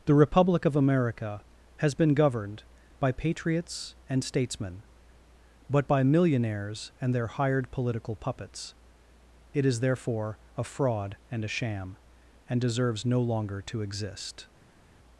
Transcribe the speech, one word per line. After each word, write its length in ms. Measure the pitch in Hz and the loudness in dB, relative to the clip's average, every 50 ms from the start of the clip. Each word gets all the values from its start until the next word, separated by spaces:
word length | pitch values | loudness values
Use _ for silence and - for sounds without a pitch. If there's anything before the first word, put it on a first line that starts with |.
| _ | _
The 100 | - 147 | 6 6
Republic 500 | 147 151 - - 185 185 185 175 165 - | 6 6 6 6 4 6 6 4 2 2
of 100 | 160 139 | 2 4
America 680 | 151 135 139 135 131 123 117 110 - 117 107 104 101 - - - - - - - | 4 4 4 4 2 0 -2 -4 -6 -8 -8 -8 -10 -14 -20 -20 -20 -20 -20 -6
has 160 | - - 151 131 | -2 -2 -2 2
been 220 | - 165 156 143 | 2 4 4 6
governed, 480 | 143 156 143 120 117 101 101 104 104 - - - - - - - - | 6 4 4 2 0 -6 -8 -10 -14 -16 -20 -20 -20 -20 -20 -6 -2
by 120 | 143 131 | -2 -2
patriots 840 | 127 - - 156 170 - - 170 160 165 170 - - - - - - - - - | -2 -2 -4 -4 -4 -2 -2 -2 -2 -2 -2 -6 -12 -12 -12 -14 -16 -20 -8 -2
and 140 | 131 131 127 | -2 -2 -2
statesmen, 600 | - - 147 127 120 - - 113 92 87 101 - - - - - - - - - - - - - _ _ _ - - | 0 -2 -2 -2 -2 -4 -8 -8 -10 -10 -14 -18 -20 -20 -20 -20 -20 -20 -20 -20 -20 -20 -20 -20 _ _ _ -6 0
but 200 | 127 143 135 | 0 0 2
by 160 | - 147 135 131 | 2 2 4 4
millionaires 880 | 135 147 170 180 175 139 123 117 110 107 101 101 104 107 - - - _ _ | 4 6 6 4 4 4 2 0 0 -2 -4 -6 -8 -10 -12 -14 -16 _ _
and 120 | 135 127 123 | -2 -2 0
their 140 | 123 117 | 0 -2
hired 420 | 104 - - 139 135 135 135 127 - | -4 -2 -2 0 0 0 0 -2 -4
political 460 | - 131 123 123 113 113 - - 110 | -6 -4 -4 -2 -4 -4 -6 -8 -10
puppets. 600 | - - 131 123 - 101 - - - - - - - - - - _ _ _ - - - _ _ - - - | -8 -8 -8 -8 -8 -14 -16 -14 -16 -16 -16 -18 -20 -20 -20 -20 _ _ _ -20 -20 -20 _ _ -20 -20 -4
It 140 | - 147 131 | -2 2 2
is 140 | 135 123 113 | 2 2 2
therefore 580 | 123 131 131 - - 131 117 110 107 110 107 - - - - | 0 0 0 0 -2 -4 -2 -2 -4 -6 -8 -10 -18 -12 -8
a 80 | - 120 | -8 -8
fraud 540 | - - - 143 127 117 104 98 98 98 - - _ | -8 -2 0 0 0 0 -2 -4 -6 -10 -12 -14 _
and 140 | 123 113 107 | -6 -6 -4
a 40 | |
sham, 500 | 104 - - 131 113 104 98 95 95 101 - _ - - _ _ - _ - _ | -4 -4 -4 -4 -4 -4 -6 -8 -10 -14 -16 _ -20 -20 _ _ -20 _ -20 _
and 140 | - 123 123 | -4 -2 0
deserves 420 | 123 123 110 120 127 123 113 104 - | 0 0 0 0 0 0 -2 -2 -2
no 180 | 123 123 123 | 0 0 2
longer 400 | 120 117 113 110 107 98 98 98 | 2 0 0 -2 -2 -4 -6 -10
to 200 | 98 - - 113 | -10 -8 -6 -6
exist!" 680 | 107 101 101 101 107 92 98 - - - - - - _ _ _ - - _ - _ _ - - - - - | -6 -6 -6 -8 -8 -8 -10 -12 -14 -14 -14 -16 -20 _ _ _ -20 -20 _ -20 _ _ -20 -20 -20 -20 -20